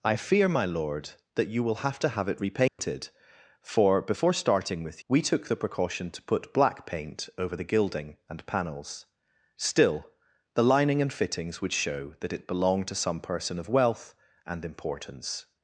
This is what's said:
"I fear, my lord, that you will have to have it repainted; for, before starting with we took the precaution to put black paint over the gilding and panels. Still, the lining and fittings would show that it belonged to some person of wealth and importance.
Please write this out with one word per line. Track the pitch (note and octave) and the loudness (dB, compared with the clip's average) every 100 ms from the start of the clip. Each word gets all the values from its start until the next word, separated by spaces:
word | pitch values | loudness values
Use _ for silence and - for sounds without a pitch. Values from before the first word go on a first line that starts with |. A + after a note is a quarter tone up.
"I | A2 | 2
fear, | A2 - G3+ G3 | 0 4 4 6
my | D3+ | 4
lord, | F#2+ E2+ D2+ D2 C#2+ - _ | 2 0 -2 -4 -8 -20 _
that | - G2+ | -2 0
you | A#2 | 0
will | A#2 A2 | 0 0
have | C#3 - | -2 0
to | D3+ | -2
have | A2+ F#2+ | 0 -2
it | - | -2
repainted; | G2 - C3 - - C2+ - _ _ - - _ | -2 2 2 2 -6 -6 -10 _ _ -20 -20 _
for, | - - G2 F#2+ | -2 4 6 4
before | D#2+ G#2 E3+ | 2 2 2
starting | F3 - G2 - F2 | 2 2 0 0 -6
with | D#2+ - - | -6 -12 0
we | C3 | 0
took | - E3 - | 2 -2 0
the | A#2+ | -2
precaution | G#2+ - F2+ - F2+ | -2 -2 -2 -2 -8
to | - | -10
put | - A2 - | -2 -2 0
black | C3 C3+ - - | 2 2 2 -8
paint | E2 D2+ - - - | -8 -8 -10 -12 -6
over | F#2 F2 | -4 -4
the | |
gilding | F2 A2 G2 E2 D2+ - _ | 0 2 2 -2 -8 -16 _
and | D#2+ - | -14 -4
panels. | G2+ E2+ D2 D2 - - _ _ _ _ _ | -4 -2 -8 -12 -14 -16 _ _ _ _ _
Still, | - - A#2 D2+ - _ _ _ _ | 0 4 4 4 -8 _ _ _ _
the | - | 2
lining | A#2+ C3+ C#3+ C#3+ | 4 6 4 2
and | C#3 | 0
fittings | - F#2+ - E2+ E2+ | -2 -2 -2 -6 -4
would | F#2 | -4
show | - E2 C#2+ C#2 D2+ | -2 -4 -4 -8 -8
that | F2+ | -6
it | F2 - | -6 -4
belonged | F2+ F#2 F#2+ F#2+ | 2 2 2 -2
to | G2+ | -4
some | F#2 E2 | -4 -4
person | - F2 - F2 | -4 -6 -4 -8
of | E2+ | 0
wealth | C3 B2 A2 - _ _ _ - | 4 4 2 -10 _ _ _ -10
and | E2+ | -8
importance. | D#2+ - D#2+ C#2+ - C2+ - - - _ | -8 -8 -6 -6 -10 -12 -10 -10 -12 _